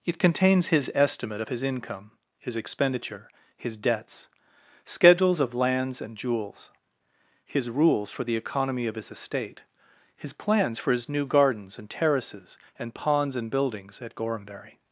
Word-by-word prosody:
It 170 -1 -2
contains 185 +1 +5
his 150 -5 +2
estimate 135 -7 +1
of 110 - -5
his 125 -1 -3
income, 115 -6 -5 0.3
his 125 - -6
expenditure, 125 +3 -3 0.3
his 115 -2 -6
debts, 110 +1 -2 0.6
schedules 180 0 +7
of 130 -4 0
lands 130 +1 0
and 110 0 -9
jewels, 110 -2 -5 0.7
his 130 -4 -2
rules 120 -6 +2
for - - -5
the 115 -1 -1
economy 130 +1 -2
of 110 - -4
his 110 - -7
estate, - - -5 0.5
his - - -8
plans 200 - 0
for - - 0
his 120 0 -1
new 145 0 -1
gardens 130 -9 +2
and 105 - -14
terraces 130 - -1 0.2
and 115 0 -8
ponds 145 -2 0
and 115 -3 -5
buildings 110 -7 -3
at 115 - -11
Gorhambury. 110 -3 -7
125 Hz, 155 wpm, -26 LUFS, 110-145 Hz, 0.7 s, schedules